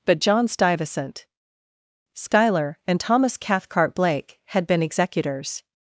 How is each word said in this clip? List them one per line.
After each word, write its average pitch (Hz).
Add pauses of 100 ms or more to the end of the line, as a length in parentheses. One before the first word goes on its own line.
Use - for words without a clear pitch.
But 170
John 220
Stuyvesant 165 (880)
Schuyler 185
and 180
Thomas 254
Cathcart -
Blake 165
had 185
been 170
executors. 156 (200)